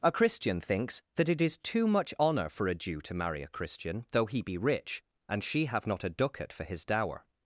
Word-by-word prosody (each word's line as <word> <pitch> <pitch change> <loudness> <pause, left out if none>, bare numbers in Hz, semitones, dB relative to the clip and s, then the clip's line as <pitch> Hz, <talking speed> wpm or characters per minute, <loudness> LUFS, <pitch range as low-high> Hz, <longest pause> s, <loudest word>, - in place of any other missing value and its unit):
"A 170 - +7
Christian 225 - +3
thinks 105 +8 0
that 170 0 +4
it 170 -1 +3
is 160 -1 +5
too 230 0 +2
much 200 -4 +3
honour 150 -1 +3
for 100 - -2
a 90 - +1
Jew 85 -2 -4
to - - -7
marry 85 -4 -2
a - - -10
Christian, 105 +11 -5
though 115 -1 +4
he 120 +2 -2
be 95 -3 -6
rich, - - 0 0.3
and 105 0 -1
she 155 +1 +2
have 120 -4 -2
not 100 -2 -2
a - - 0
ducat 80 - -2
for - - -8
his - - -4
dower." - - -1
110 Hz, 235 wpm, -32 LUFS, -, 0.3 s, A